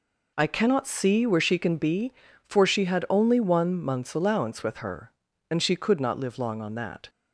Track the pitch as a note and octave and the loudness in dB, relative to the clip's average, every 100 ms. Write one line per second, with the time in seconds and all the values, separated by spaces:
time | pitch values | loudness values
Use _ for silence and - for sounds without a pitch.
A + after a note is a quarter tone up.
0 | _ _ _ - D3+ - A3+ C4 - - | _ _ _ -2 -2 2 2 2 -2 0
1 | G3 G#3+ B3 E3+ - F3 F3+ E3 D#3 F3+ | 2 2 2 2 2 0 0 0 0 0
2 | B3 _ - _ _ G3+ F#3 - F#3 F#3 | -4 _ -20 _ _ 4 4 2 0 -2
3 | - G3 A3+ B3 G3 E3+ F3 F3+ C#3+ B2+ | 0 2 4 2 4 2 2 -2 -2 -4
4 | B2+ D#3 F#3+ G#3+ A2+ A2+ A2+ - G#2 E2 | -4 -2 0 0 -2 -4 -6 -6 -8 -8
5 | A2+ _ _ _ _ E3 - F3 - F3+ | -14 _ _ _ _ -2 0 -2 0 0
6 | B2+ - C3 B2 A#2+ A2 G#2+ A2+ G#2+ C2+ | 0 -4 -6 -4 -4 -4 -8 -8 -8 -12
7 | - _ _ | -20 _ _